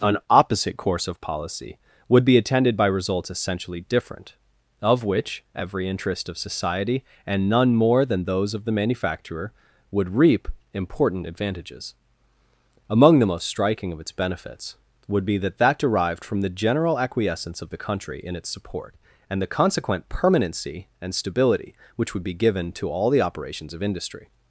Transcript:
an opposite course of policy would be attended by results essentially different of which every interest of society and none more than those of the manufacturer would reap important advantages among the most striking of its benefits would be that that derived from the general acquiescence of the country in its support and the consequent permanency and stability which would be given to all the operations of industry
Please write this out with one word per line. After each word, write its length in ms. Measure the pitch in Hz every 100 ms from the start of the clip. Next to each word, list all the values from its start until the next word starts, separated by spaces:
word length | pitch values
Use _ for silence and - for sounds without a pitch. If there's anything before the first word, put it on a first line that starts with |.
an 140 | 104 104 -
opposite 460 | 123 - 107 95 -
course 300 | 101 87 -
of 140 | 85
policy 560 | - 78 76 - - - _ _ _
would 160 | 123
be 100 | 123
attended 400 | 120 104 131 123
by 120 | 110 101
results 420 | 95 92 92 -
essentially 520 | 90 - 87 - 87
different 520 | - 120 - - - _ _ _ _ _
of 220 | 104 123
which 400 | 107 95 - - _
every 320 | - 104 95 92
interest 400 | 95 98 90 -
of 120 | 82
society 640 | - - 90 92 101 131 _ _ -
and 200 | 98 98
none 280 | 117 127
more 280 | 117 113 123
than 220 | 135 95
those 300 | 90 95 104
of 100 | 107
the 60 | 113
manufacturer 800 | 107 107 127 87 78 - 82 95 _ _ _ _
would 240 | 101 90
reap 320 | 104 160 110 - - _
important 540 | 98 92 - 131 92 82
advantages 680 | 85 104 90 80 62 - _ _ _ _ _ _ _ _ _ _
among 300 | 110 147 156
the 80 | 104
most 200 | 87 -
striking 460 | - 101 110 92
of 60 | 80
its 120 | 80
benefits 640 | - 92 - - - - - _ _ -
would 180 | 101
be 120 | 95 101
that 220 | 95 -
that 180 | 123 147
derived 480 | 135 101 87 87
from 160 | - 101
the 80 | 98
general 480 | 90 110 139 165 143
acquiescence 640 | 127 - 101 82 82 80
of 80 | 82
the 140 | 82
country 360 | - 98 - 65
in 120 | 87
its 140 | 87 -
support 460 | - - 92 - _ _ _ _
and 100 | 98
the 80 | 92
consequent 640 | - 180 180 - 92 -
permanency 800 | - 185 175 90 - - 80 - _
and 140 | 92
stability 640 | - 98 101 127 101 - _ -
which 200 | - 117
would 80 | 101
be 100 | 90
given 380 | 87 113 95 87
to 180 | - 90
all 220 | 85 113
the 100 | 139
operations 500 | 90 80 69 - 76
of 120 | 82
industry 480 | 101 90 - - - _ _